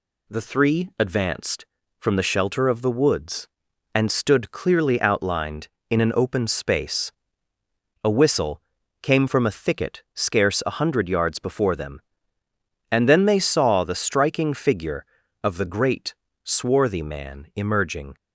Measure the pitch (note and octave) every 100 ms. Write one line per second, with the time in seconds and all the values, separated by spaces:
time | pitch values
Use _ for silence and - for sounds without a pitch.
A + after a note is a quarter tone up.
0 | _ _ _ G#2+ - C3 C#3+ D#3+ F3+ -
1 | G2+ G2+ F#2 - - - - _ _ _
2 | - G2 F#2 G2+ F#2+ - C3 A#2+ B2+ A#2+
3 | C#3+ E2 D#2+ - - _ _ _ _ A2
4 | A2 - - C#3 A2+ - F3+ F3 D3+ A#2+
5 | G#2 G2+ F#2 E2+ D#2 D2+ - _ _ A2+
6 | A2+ A2+ B2+ C3 A2+ - - F2 C#2 -
7 | - _ _ _ _ _ _ _ _ _
8 | A2 G#2+ D3+ G2+ D2+ D2 _ _ _ _
9 | - C3+ C3+ C3 A2+ - - E3 - -
10 | _ - - A2+ G2+ - - - D#3 C3
11 | F2 F2+ E2+ - F#2 - G2+ D#2+ C#2+ C#2+
12 | _ _ _ _ _ _ _ _ _ A2+
13 | A#2+ E3 G3 G3+ - E3 B2+ G2 F2 F2
14 | - C#3 D3 D#3+ D#3 C3+ - G2 D#2+ C#2+
15 | _ _ _ _ G#2 E2+ F2+ G2 C3 A2+
16 | - - _ _ - - B2 C3+ C3 F#2+
17 | D2+ D2 C#2 C#2 D2+ - G#2 G#2+ F2 D#2+
18 | C#2 C#2 _